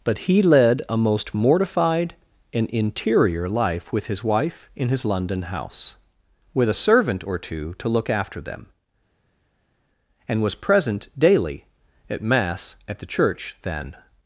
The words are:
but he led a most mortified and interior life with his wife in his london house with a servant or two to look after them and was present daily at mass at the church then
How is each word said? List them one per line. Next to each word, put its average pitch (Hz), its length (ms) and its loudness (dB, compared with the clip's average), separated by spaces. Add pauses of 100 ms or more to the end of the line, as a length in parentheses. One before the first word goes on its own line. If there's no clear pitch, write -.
but 110 160 0
he 190 220 4
led 131 480 6
a 113 80 0
most 107 360 0
mortified 170 800 0 (380)
and 113 160 -2
interior 107 800 0
life 98 460 -4
with 107 140 -4
his 101 160 -6
wife 110 520 -2
in 123 140 -2
his 131 160 -2
london 92 380 -2
house 85 540 -10 (560)
with 123 160 2
a - 120 0
servant 202 420 2
or 90 140 -6
two 80 380 -8
to - 140 -6
look 113 200 -2
after 101 320 -4
them - 260 -12 (1600)
and 110 140 0
was 107 140 0
present 143 600 0
daily 131 480 2 (440)
at - 140 -6
mass 110 540 0 (100)
at 104 120 -8
the - 60 -12
church - 580 -2
then 76 340 -8 (300)